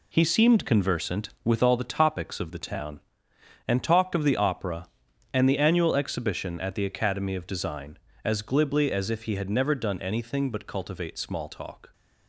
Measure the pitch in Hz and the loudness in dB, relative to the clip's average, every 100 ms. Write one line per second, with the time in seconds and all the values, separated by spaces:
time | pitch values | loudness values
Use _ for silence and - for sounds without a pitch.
0 | _ - 165 - 233 233 - 110 92 85 | _ 2 2 6 6 6 4 2 4 0
1 | - 92 - - 113 113 127 120 123 - | 0 -4 -4 -4 0 4 4 4 -2 2
2 | 156 - 82 - 85 87 - 104 76 73 | 2 2 -8 -6 -6 -6 -8 -6 -6 -10
3 | _ _ _ _ - - - 123 - 175 | _ _ _ _ -20 -12 -2 -2 4 2
4 | 185 170 147 120 101 - 92 82 85 _ | 2 0 2 2 2 0 -4 -6 -8 _
5 | _ _ _ 135 131 135 151 175 170 139 | _ _ _ 2 2 4 2 4 2 0
6 | 143 - 113 92 90 85 95 92 98 - | -2 -4 -2 -2 -6 -4 -4 -2 -4 -2
7 | 107 95 98 92 87 92 90 76 71 80 | -2 0 -2 -4 -6 -6 -4 -6 -10 -16
8 | _ _ - 107 - 139 147 147 147 98 | _ _ -4 -4 0 0 2 0 0 0
9 | 98 113 - 98 95 110 135 139 107 95 | -2 -4 -2 -4 0 0 0 0 -2 -2
10 | 92 110 117 139 139 107 - 101 90 90 | -2 -4 -4 -4 -2 -4 -6 -8 -6 -6
11 | 85 - - 85 76 - 78 - - _ | -8 -8 -6 -6 -6 -10 -12 -12 -20 _
12 | _ _ | _ _